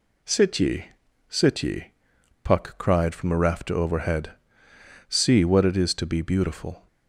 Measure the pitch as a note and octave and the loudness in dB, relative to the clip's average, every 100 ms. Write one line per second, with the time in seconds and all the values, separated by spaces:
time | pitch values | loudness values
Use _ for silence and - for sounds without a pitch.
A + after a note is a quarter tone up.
0 | _ _ - - G3 - D2 A#1+ - _ | _ _ -6 0 2 2 -2 -2 -10 _
1 | _ _ _ - D3+ - C2+ G1+ - _ | _ _ _ 0 0 0 -6 -6 -12 _
2 | _ _ _ _ - F2 - - - F2 | _ _ _ _ 0 0 0 -6 0 2
3 | E2+ - F2 E2+ E2+ E2 - F2 E2+ E2 | 2 -2 -2 0 0 0 -6 -4 -2 -2
4 | F2+ D#2+ D#2+ - _ _ _ - - - | -2 -4 -6 -18 _ _ _ -20 -20 -20
5 | _ - - B2 E2+ F#2+ F#2+ F#2+ F2 - | _ -2 4 4 6 4 4 0 -2 -4
6 | E2+ E2+ D#2+ F#2 E2+ - - E2 _ _ | -4 -4 -2 -2 -2 -6 -14 -16 _ _